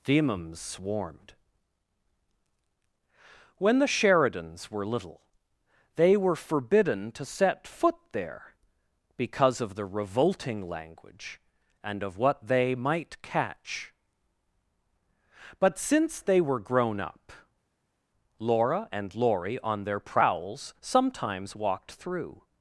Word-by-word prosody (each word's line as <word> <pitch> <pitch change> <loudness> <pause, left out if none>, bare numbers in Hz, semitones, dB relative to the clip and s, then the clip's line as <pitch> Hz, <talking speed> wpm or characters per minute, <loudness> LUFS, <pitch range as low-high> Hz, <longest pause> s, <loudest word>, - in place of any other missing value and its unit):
Themums 110 - +1
swarmed. 95 -1 -7 2.2
When 215 +6 +4
the 285 +1 +5
Sheridans 165 - +3
were 105 -2 -5
little 105 -7 -6 0.8
they 175 +5 +7
were 185 -5 +2
forbidden 130 - +1
to 140 - -10
set 185 +8 0
foot 340 0 +1 0.2
there - - -8 0.6
because 130 -3 +2
of 105 -5 -5
the 105 -1 -6
revolting 105 - -1
language 80 -3 -12 0.4
and 100 -1 -6
of 95 -2 -8
what 130 -2 +1
they 130 0 +3
might 145 +5 -3
catch. - - -5 1.7
But 190 0 +4
since 310 +2 +2
they 190 -2 +4
were 135 -8 0
grown 115 -1 +1
up, - - -11 1.1
Laura 115 - +1
and 100 -2 -7
Laurie 120 +2 0
on 105 -2 -3
their 100 0 -3
prowls - - 0
sometimes 105 - 0
walked 105 -3 -4
through. 180 -2 -8
120 Hz, 105 wpm, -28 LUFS, -, 2.2 s, they